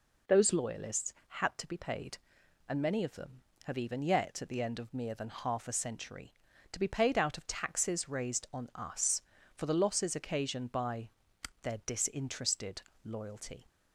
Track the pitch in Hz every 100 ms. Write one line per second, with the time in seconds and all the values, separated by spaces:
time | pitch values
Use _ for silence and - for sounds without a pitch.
0 | _ _ - 190 214 175 120 110 107 -
1 | - - _ - - - - 175 - -
2 | - - _ - _ _ - 139 151 214
3 | 170 - - 127 _ _ - 131 120 123
4 | 147 180 - - - 123 117 117 117 127
5 | 117 113 110 - 127 117 - - 123 110
6 | - 95 - _ _ - - 170 190 -
7 | 233 254 151 - - - - - - 170
8 | - 135 123 120 - 131 120 - 95 -
9 | - - _ - - - 151 165 196 -
10 | 180 151 - 151 139 127 123 127 120 117
11 | 113 _ _ _ - _ 123 113 - 117
12 | - 143 131 - 127 - 101 95 - -
13 | 113 110 107 107 - - - _ _